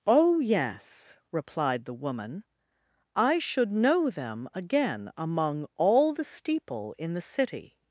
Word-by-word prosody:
"Oh 325 +9 +7
yes," 165 - -2 0.2
replied 145 -6 -2
the 125 - -8
woman, 130 - -7 0.7
"I 325 - +4
should 255 -9 +1
know 275 +9 +4
them 125 - -8
again 185 - -1
among 160 -2 -2
all 250 - +5
the 315 - -4
steeple 135 - -4
in 165 +2 -5
the 175 - -4
city." 265 +8 -4
170 Hz, 130 wpm, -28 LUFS, -, 0.7 s, Oh